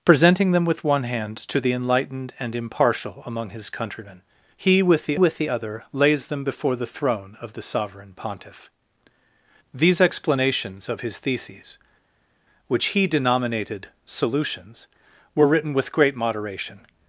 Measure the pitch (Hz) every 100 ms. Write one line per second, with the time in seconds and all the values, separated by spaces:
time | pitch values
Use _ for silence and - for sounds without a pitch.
0 | - 147 170 180 190 175 170 160 151 143
1 | 120 120 107 110 - 139 123 123 123 127
2 | 143 131 131 - 120 120 117 - 131 117
3 | 107 95 - 117 110 110 107 - 110 -
4 | 101 92 _ _ _ _ 190 185 185 160
5 | - 147 180 - 156 120 110 110 - 135
6 | 147 147 - 143 135 - 143 123 120 -
7 | 139 107 98 107 113 107 - 120 104 98
8 | 98 92 110 98 104 - - _ _ _
9 | _ _ _ _ _ _ _ 127 170 175
10 | 180 - - 135 131 127 104 95 - 110
11 | 120 101 143 123 - 95 - - _ _
12 | _ _ _ _ _ _ _ - - 202
13 | 185 151 127 123 123 113 101 101 - _
14 | - - 123 139 143 - 92 117 - _
15 | _ _ _ - 143 160 151 135 - -
16 | 143 131 117 107 104 95 - 98 _ _